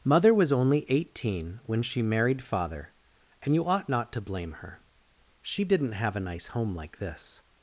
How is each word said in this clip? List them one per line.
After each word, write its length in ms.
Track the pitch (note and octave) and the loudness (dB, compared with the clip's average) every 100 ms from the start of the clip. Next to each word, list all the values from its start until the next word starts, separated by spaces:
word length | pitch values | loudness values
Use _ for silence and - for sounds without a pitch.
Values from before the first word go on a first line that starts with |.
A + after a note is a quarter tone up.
Mother 300 | C3+ D#3+ G#3 | 4 6 6
was 180 | A3 D#3+ | 6 4
only 340 | C3 C3 D3 - | 4 4 2 2
eighteen 680 | C#3 E3+ - A2+ F#2 E2 G2 - | -2 -2 -6 -4 -2 -6 -10 -4
when 160 | A2+ | -2
she 180 | A#2 B2 | 0 -2
married 400 | A2 A2 A#2+ C3 | 0 2 2 0
father, 500 | B2+ G2 E2+ D2+ C#2+ _ _ _ _ _ | -2 -4 -2 -6 -12 _ _ _ _ _
and 100 | C#3 | 0
you 140 | D#3+ E3 | 0 2
ought 240 | G3 - | -2 0
not 240 | B2 A2+ | -2 -2
to 80 | B2 | -8
blame 300 | G2+ F#2+ E2+ D#2+ | -6 -6 -6 -10
her. 180 | D#2+ - _ _ _ _ _ _ | -16 -16 _ _ _ _ _ _
She 240 | - - F#3+ | -8 -4 2
didn't 260 | F#3+ C3 | 2 2
have 240 | G2+ A2 G2+ | 0 -2 0
a 60 | |
nice 260 | F#2 E2+ - | -4 -6 -4
home 260 | A#2 A2 | -2 -2
like 260 | F2 D2+ - | -4 -8 -8
this. 440 | F#2 D2+ - - _ _ | -8 -8 -16 -18 _ _